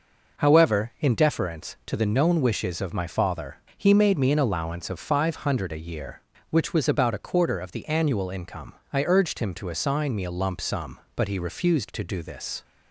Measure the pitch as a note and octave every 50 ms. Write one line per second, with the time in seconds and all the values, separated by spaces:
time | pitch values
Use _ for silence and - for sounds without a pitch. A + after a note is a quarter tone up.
0 | _ _ _ _ _ _ _ - - C#3+ D3 E3 E3 B2 G#2+ G2+ A2 A2+ _ _
1 | - C#3 A#2 - D3+ D3+ - - G#2 F2 E2 D#2+ - - - _ _ - - G2+
2 | A2 G#2 G#2+ C3 D3+ F3 F3+ E3 C3 B2 G#2+ - - F#2 E2+ - G#2 F2 F#2 F#2+
3 | F2 E2 - - G#2 F#2+ F2+ D#2+ D2 C2+ - - _ _ - _ - G3 G3+ G#3
4 | G#3 G#3 G3 D3+ C3 C3 D3 D3+ C#3 A2 F#2 E2 E2 E2 E2+ E2+ - - A2 -
5 | - - D3 C#3+ D#3 E3 D#3 - - D3 C3+ A2+ F#2+ E2 D#2+ D#2 E2 F2 E2 D2+
6 | C#2 B1+ - - _ _ _ - _ _ - E3+ - - - D#3+ C3+ - B2+ B2+
7 | B2+ A#2+ G#2+ G2 - - - F3 F3 C#3+ G#2+ F2 F2 F#2 - G#2+ - - D#3 D#3+
8 | D#3+ D3+ B2 G2 F#2+ F2+ F#2+ F#2 F2+ - - E2+ C#2+ - - _ _ _ - C#3
9 | C#3+ D#3+ F#3 F#3+ F#3 - - - B2 G2 F2+ - G2+ F2+ E2+ - - C#3+ C#3 D3+
10 | D3+ C#3+ A#2 G#2 F#2 F2 F2 F2+ F#2+ F#2+ F2+ - - - - F2 D#2 C2+ B1 -
11 | _ _ _ - G#2 F#2+ G2+ F#2 E2+ E2 - - - F3 E3+ C#3 A2 - - -
12 | F#2+ E2+ G#2 F2+ D#2+ - C#2 - - - - - _ _ _ _ _ _